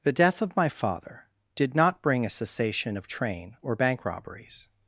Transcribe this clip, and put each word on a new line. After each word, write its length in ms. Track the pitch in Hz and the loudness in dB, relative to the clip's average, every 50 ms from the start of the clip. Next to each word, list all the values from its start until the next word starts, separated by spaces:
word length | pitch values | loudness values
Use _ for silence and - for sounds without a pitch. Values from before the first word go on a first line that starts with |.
| _ | _
The 80 | 147 | 0
death 300 | 131 - 175 180 180 - | 4 4 4 4 4 0
of 140 | 220 185 - | -6 -2 0
my 120 | 196 170 | 0 0
father 600 | 156 - - - 107 87 85 - - - - - _ _ _ _ _ _ | 0 0 -2 -2 -2 -2 -4 -8 -14 -18 -20 -20 _ _ _ _ _ _
did 180 | - 139 131 127 | 0 0 2 4
not 260 | 156 160 180 - _ | 4 4 4 2 _
bring 240 | - 151 131 123 117 | 0 0 2 2 0
a 40 | 110 | 0
cessation 680 | - - 113 - - - 117 110 104 - - 110 104 | 0 -2 -2 -2 0 0 0 0 0 -2 -4 -4 -6
of 120 | 98 95 - | -6 -6 -8
train 480 | - - 131 113 92 85 87 95 113 _ | -6 -4 -4 -4 -4 -8 -12 -16 -20 _
or 140 | - 135 117 | -6 -6 0
bank 300 | 110 131 127 127 117 - | 2 2 2 2 0 -4
robberies. 640 | 90 85 87 - - - - - - - - - _ _ _ _ | -6 -6 -6 -12 -14 -16 -16 -12 -12 -12 -12 -12 _ _ _ _